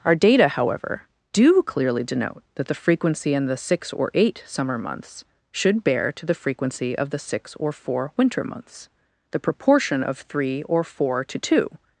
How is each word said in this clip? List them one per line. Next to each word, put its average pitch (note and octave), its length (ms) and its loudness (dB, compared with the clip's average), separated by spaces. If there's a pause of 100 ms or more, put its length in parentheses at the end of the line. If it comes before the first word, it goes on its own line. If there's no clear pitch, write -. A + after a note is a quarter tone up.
Our E3 120 4
data, G3+ 320 6
however, - 560 -4 (300)
do E4 300 6
clearly B2 400 -2
denote A#2+ 400 -6 (120)
that - 120 -4
the D3+ 60 -4
frequency D#3+ 600 0
in C#3 120 0
the C3 120 -2
six - 360 -4
or - 200 -4
eight B2 320 2
summer C3 320 -4
months - 460 -10 (280)
should G#3 320 0
bear B2 300 0
to - 120 -14
the E3 80 -2
frequency C3 640 -4
of C#3+ 120 -4
the C#3+ 100 -6
six - 360 -8
or D3+ 160 -4
four C3 460 -6
winter B3 260 2
months - 460 -14 (420)
the D#3+ 80 -4
proportion E3 640 2
of C3 160 -4
three C3+ 440 -4
or E3 200 0
four C3 400 -2
to - 160 -8
two. - 300 2 (320)